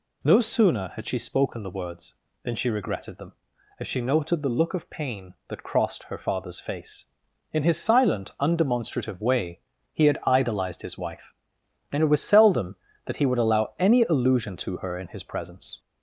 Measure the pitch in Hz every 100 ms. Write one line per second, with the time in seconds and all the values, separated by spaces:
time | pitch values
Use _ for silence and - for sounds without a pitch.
0 | _ _ 135 220 - - 208 113 92 -
1 | - 123 - 135 139 117 98 95 90 87
2 | - _ _ _ 127 117 123 107 101 95
3 | - 98 90 _ _ _ _ _ 113 131
4 | 120 151 147 165 143 - 165 175 - -
5 | 143 104 95 - _ 107 - 127 107 -
6 | - 98 - 95 90 90 - 95 - -
7 | - _ _ _ _ 156 143 - - 240
8 | 240 104 95 - 147 165 147 123 113 -
9 | 110 90 110 127 87 87 _ _ _ -
10 | 151 139 - 131 120 104 92 87 92 -
11 | 85 82 - _ _ _ _ _ _ 143
12 | 156 147 - 208 220 135 92 - _ _
13 | - 120 139 123 113 110 107 - 196 247
14 | 233 135 127 127 107 90 - 90 92 90
15 | 90 104 - 92 87 90 - - _ _